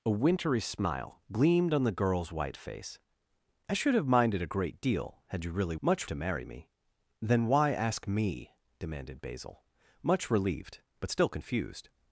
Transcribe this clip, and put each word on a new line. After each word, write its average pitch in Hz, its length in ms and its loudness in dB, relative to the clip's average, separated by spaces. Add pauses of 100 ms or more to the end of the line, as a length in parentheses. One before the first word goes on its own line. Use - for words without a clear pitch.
A 113 60 2
wintry 131 500 2
smile 78 600 -4 (100)
gleamed 165 440 4
on 139 80 4
the 117 80 4
girl's 92 400 0
white 76 260 -4
face. - 400 -12 (720)
"I - 40 0
should 269 200 0
have 185 140 2
minded 120 340 4
a 85 60 -2
great 92 340 -2
deal 85 460 -2
had 85 180 -4
you 85 60 -4
really 85 300 0
much 180 280 0
to 82 60 -4
marry 73 300 -4
me." 60 240 -14 (540)
"Then 117 240 2
why 143 260 4
ask 110 340 -2
me?" 98 500 -2 (220)
demanded 69 440 -8
Basil, 62 420 -12 (380)
much 180 260 0
relieved, 98 540 0 (180)
but 90 100 -6
still 87 200 2
confused. 87 600 -6 (240)